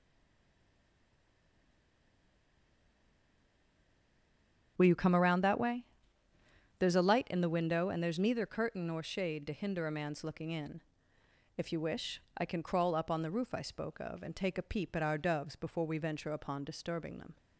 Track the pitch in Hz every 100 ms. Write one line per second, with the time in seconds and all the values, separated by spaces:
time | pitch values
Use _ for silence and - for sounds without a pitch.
0 | _ _ _ _ _ _ _ _ _ _
1 | _ _ _ _ _ _ _ _ _ _
2 | _ _ _ _ _ _ _ _ _ _
3 | _ _ _ _ _ _ _ _ _ _
4 | _ _ _ _ _ _ _ - 185 170
5 | 185 175 180 180 196 214 240 240 - _
6 | _ _ _ _ - - _ _ 185 180
7 | 180 - - 180 175 170 165 170 185 175
8 | 170 165 208 233 196 - 226 190 170 165
9 | 160 - 180 156 147 143 202 185 156 151
10 | 147 151 160 - 160 165 147 165 _ _
11 | _ _ _ _ _ - - 165 160 240
12 | - - - - 170 175 - 185 175 160
13 | 160 160 156 208 254 - 151 - 156 -
14 | - 175 180 160 190 180 - 220 165 170
15 | 156 151 175 156 143 - 165 - 160 160
16 | 160 151 156 151 - 143 143 156 - 170
17 | - - - - _